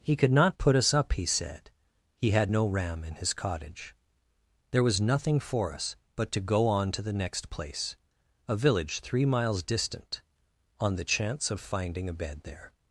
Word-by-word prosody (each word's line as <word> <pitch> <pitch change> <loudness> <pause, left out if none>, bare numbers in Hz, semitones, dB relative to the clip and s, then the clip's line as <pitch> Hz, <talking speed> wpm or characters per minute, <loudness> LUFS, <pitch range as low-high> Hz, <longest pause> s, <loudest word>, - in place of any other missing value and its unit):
He 150 - +2
could 140 -2 +4
not 155 +8 +6
put 140 -2 +5
us 135 +2 +6
up, 145 -3 +2
he 95 - -3
said, 90 - -1 0.5
he 115 - +1
had 105 0 +3
no 110 +1 +2
ram 90 -5 -3
in 80 0 -10
his 90 +5 0
cottage; 85 -3 -8 0.8
there 125 0 +4
was 110 -5 +3
nothing 140 +6 +2
for 110 - -3
us - - -4 0.2
but 110 -1 -3
to - - +1
go 105 +3 +2
on 100 -3 +1
to - - -2
the 105 +1 -5
next 95 -3 -4
place, - - -6 0.5
a - - 0
village 105 - +2
three 125 +2 0
miles 115 -8 +1
distant, 115 +7 -3 0.6
on 105 -3 0
the 85 - -5
chance 115 - 0
of 105 -3 -4
finding 90 -2 -5
a 90 - -6
bed 80 -3 -8
there. - - -16
105 Hz, 190 wpm, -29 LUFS, 90-125 Hz, 0.8 s, not